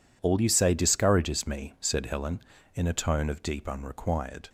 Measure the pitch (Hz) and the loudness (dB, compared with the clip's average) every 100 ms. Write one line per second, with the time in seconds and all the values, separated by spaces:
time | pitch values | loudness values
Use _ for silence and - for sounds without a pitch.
0 | _ _ 90 95 113 - 92 85 87 - | _ _ 0 2 4 4 4 4 2 4
1 | 98 98 80 73 - 69 69 - - 76 | 6 4 4 -4 -6 -8 -10 -6 -4 -2
2 | 64 71 71 87 - - _ - 87 85 | -4 -6 -4 -6 -10 -20 _ -2 0 0
3 | - 78 76 73 - 73 71 69 69 - | 0 0 0 -4 -6 -6 -6 -8 -10 -6
4 | - 80 65 - - | -2 -2 -4 -12 -16